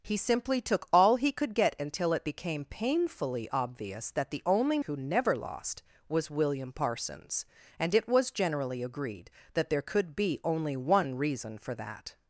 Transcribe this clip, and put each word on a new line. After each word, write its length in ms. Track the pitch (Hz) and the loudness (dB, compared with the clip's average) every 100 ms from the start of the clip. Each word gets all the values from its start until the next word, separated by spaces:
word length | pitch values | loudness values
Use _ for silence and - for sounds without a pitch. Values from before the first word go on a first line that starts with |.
He 140 | - 214 | -2 -2
simply 440 | - 240 254 262 | 2 0 2 -2
took 260 | - 196 - | 2 -2 6
all 240 | 180 196 | 8 8
he 160 | 240 277 | 6 2
could 220 | - 285 | 0 -2
get 220 | 208 190 - | 2 2 2
until 340 | 147 - 170 | -6 -2 0
it 100 | 165 | 0
became 420 | 156 - 180 151 | -2 -6 -6 -6
painfully 840 | 143 - 233 320 349 - 135 123 110 | -8 -4 -2 0 0 -2 -4 -4 -2
obvious 600 | 139 123 123 104 101 - | -2 -2 -4 -8 -8 -6
that 200 | - 139 | -4 -4
the 100 | 147 | -4
only 340 | 175 202 269 302 | 2 2 2 0
who 140 | 277 143 | -2 -6
never 400 | 135 190 247 131 | -2 0 0 -2
lost 460 | - - - - _ _ _ | -4 -8 -10 -12 _ _ _
was 200 | 160 151 | -2 -2
William 440 | 147 147 139 127 | 0 0 0 -6
Parsons, 720 | 127 135 117 - - - - - - - - | -2 -2 -2 -8 -10 -10 -10 -10 -20 -20 -4
and 160 | 165 | 2
it 140 | 208 220 | 2 4
was 240 | 254 254 | 2 2
generally 500 | - 180 147 131 127 | -2 0 0 -2 -4
agreed 480 | 123 131 135 98 85 - - | -6 -4 -6 -6 -14 -20 -4
that 160 | - 156 | -2 0
there 140 | 147 | 0
could 320 | - 208 175 | 2 0 0
be 240 | 147 202 147 | 0 0 0
only 320 | 165 160 156 | -2 0 -2
one 400 | 135 131 196 143 | -2 2 4 4
reason 420 | 127 147 127 110 110 | -2 -2 -2 -6 -10
for 180 | - | -8
that. 400 | 113 110 104 - - | -6 -8 -10 -14 -18